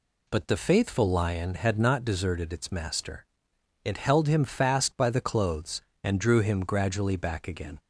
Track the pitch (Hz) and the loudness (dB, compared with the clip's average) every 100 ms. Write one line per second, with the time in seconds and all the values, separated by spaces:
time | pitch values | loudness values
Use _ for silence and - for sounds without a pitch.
0 | _ _ _ 104 - 101 - 196 240 - | _ _ _ -6 -2 -4 2 2 2 0
1 | 101 90 85 85 90 92 113 107 120 135 | 2 2 0 -2 -4 0 0 2 2 2
2 | 120 92 92 87 82 85 - 90 78 - | 0 -2 0 -2 -4 -8 -6 -8 -6 -8
3 | - - _ _ _ _ _ _ 110 98 | -8 -14 _ _ _ _ _ _ -8 -4
4 | - 147 151 156 135 - 131 135 - - | 4 4 4 2 0 0 2 2 -2 0
5 | 120 120 - 117 95 78 80 - _ _ | 0 0 0 0 0 -2 -6 -12 _ _
6 | 101 98 107 120 101 98 92 101 98 92 | -2 0 4 4 4 0 0 0 0 -2
7 | 98 92 85 85 - 78 78 - | -2 -2 -4 -6 -8 -10 -12 -12